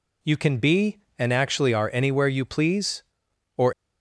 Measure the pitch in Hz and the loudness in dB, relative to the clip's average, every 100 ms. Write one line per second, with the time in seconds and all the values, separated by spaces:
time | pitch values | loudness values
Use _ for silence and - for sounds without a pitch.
0 | _ _ - 151 156 131 156 180 214 - | _ _ -2 0 0 2 2 2 0 -6
1 | _ - 123 123 139 - 135 110 107 123 | _ -4 0 0 0 0 0 2 0 0
2 | 135 135 139 135 127 - 156 196 190 - | 0 0 0 -2 -4 -2 0 0 -4 -8
3 | _ _ _ _ _ - 127 - _ _ | _ _ _ _ _ -2 -2 -2 _ _